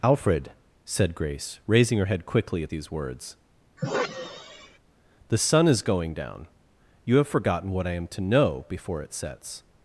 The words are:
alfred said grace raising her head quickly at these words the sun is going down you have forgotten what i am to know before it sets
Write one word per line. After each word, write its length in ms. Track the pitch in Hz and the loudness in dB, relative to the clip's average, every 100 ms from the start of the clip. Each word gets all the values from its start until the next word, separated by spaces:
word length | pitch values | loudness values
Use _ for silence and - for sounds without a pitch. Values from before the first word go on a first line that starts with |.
alfred 480 | 117 135 - 80 67 - _ _ | 4 4 4 0 -2 -18 _ _
said 300 | - - 92 | -8 0 0
grace 460 | 82 78 71 - - - | 0 -4 -4 -10 -10 4
raising 300 | 113 120 110 | 4 6 4
her 60 | |
head 200 | 95 92 | 2 0
quickly 380 | - 117 - 90 | 0 0 0 -4
at 80 | 76 | -4
these 220 | 80 71 | -8 -6
words 460 | 78 67 62 - - _ _ _ - - - 494 - 523 - - - - _ _ _ _ _ - | -6 -6 -8 -14 -18 _ _ _ -10 -6 -4 -4 -6 -14 -16 -20 -20 -20 _ _ _ _ _ -4
the 100 | 113 | -2
sun 300 | - 156 170 | 2 4 6
is 140 | 117 | 4
going 320 | - 92 82 | 2 -2 -2
down 340 | 80 64 50 - _ _ _ _ _ | -6 -10 -12 -18 _ _ _ _ _
you 120 | - 131 | 2 2
have 120 | 143 | 4
forgotten 420 | 151 101 87 95 | 0 0 0 -2
what 160 | 92 90 | -2 -2
i 60 | |
am 160 | 87 85 | -4 -6
to 120 | - | -6
know 460 | 95 123 120 65 - | 2 4 2 -2 -8
before 340 | 90 - 80 | -10 -6 -8
it 120 | 67 | -8
sets 500 | - 78 64 - - _ _ | -10 -10 -10 -16 -18 _ _